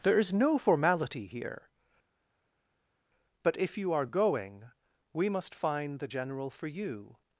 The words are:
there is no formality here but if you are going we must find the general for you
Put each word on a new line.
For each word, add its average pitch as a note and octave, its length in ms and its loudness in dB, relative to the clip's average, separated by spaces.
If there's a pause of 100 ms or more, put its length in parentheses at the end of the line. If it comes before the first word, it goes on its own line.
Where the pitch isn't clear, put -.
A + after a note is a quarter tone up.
there G3+ 140 6
is F#3+ 160 2
no C4+ 240 4
formality D#3 720 2
here - 440 -10 (1700)
but E3 160 2
if F3+ 180 -2
you F#3+ 160 -2
are D3 140 0
going A#2 600 0 (460)
we F3 160 0
must G3 280 -4
find D3 460 -4
the C#3+ 80 -6
general C3+ 440 -6
for - 160 -12
you D3 520 -8 (220)